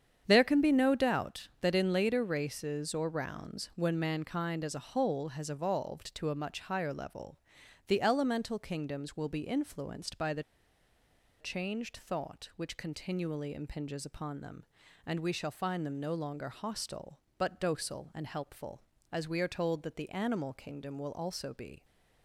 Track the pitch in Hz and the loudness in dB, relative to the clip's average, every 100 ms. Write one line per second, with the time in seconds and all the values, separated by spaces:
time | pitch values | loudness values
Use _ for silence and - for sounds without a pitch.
0 | _ _ - 214 254 294 302 262 262 269 | _ _ 8 8 10 8 8 8 6 6
1 | 254 156 - - - _ 180 185 190 185 | 4 4 0 -8 -16 _ 4 6 6 4
2 | 214 247 214 151 147 - 151 147 151 156 | 4 2 2 0 0 -4 -2 -2 -2 0
3 | 160 160 131 - - - - - 170 165 | 0 0 -2 -6 -8 -8 -8 0 2 4
4 | 160 156 156 175 170 165 156 143 - 262 | 2 0 -2 -2 0 0 -2 -4 -2 2
5 | 254 139 151 139 151 143 175 175 - - | 2 2 -2 -6 -6 -2 0 0 0 -8
6 | - - 156 147 151 - - 190 156 143 | -10 -4 -2 0 -4 -6 -4 -2 0 -2
7 | - - - - _ - - - - 202 | -6 -8 -12 -14 _ -20 -20 -20 2 4
8 | 202 269 262 233 226 220 - 170 143 143 | 6 6 4 2 0 -6 -4 -4 -2 -4
9 | 143 - 151 151 - 269 294 - 139 - | -6 -4 -2 -2 0 0 0 -6 -6 -6
10 | - - 156 151 - _ _ _ _ _ | -8 -4 -2 -2 -6 _ _ _ _ _
11 | _ _ _ _ - 185 190 214 233 - | _ _ _ _ -6 -4 -2 -4 -6 -12
12 | - 165 - - - - 165 - 165 151 | -4 -4 -4 -10 -16 -8 -6 -6 -6 -6
13 | - 185 165 151 147 143 147 156 143 139 | -4 -2 0 -2 -4 -6 -6 -4 -4 -6
14 | 143 - 151 143 143 - - _ - - | -8 -8 -6 -6 -10 -14 -18 _ -20 -14
15 | - 165 170 - 151 - 185 180 151 139 | -4 -2 0 0 -4 -2 -2 0 -2 -2
16 | 147 165 147 147 135 - 214 214 - - | -2 -2 -2 -4 -8 -6 -6 -4 -6 -8
17 | - - _ _ 185 - 180 156 - - | -10 -18 _ _ -2 2 0 2 -2 -6
18 | - 160 151 151 143 - - - _ _ | -8 -8 -6 -6 -6 -10 -12 -12 _ _
19 | _ 165 156 165 180 - 170 160 151 - | _ -6 -2 0 0 2 0 0 -4 -6
20 | 151 190 226 214 139 - - 143 143 139 | -6 -2 0 0 -2 -6 -10 -10 -8 -6
21 | 143 - 170 180 139 127 95 - _ _ | -6 -4 -6 -4 -8 -8 -12 -14 _ _
22 | _ _ | _ _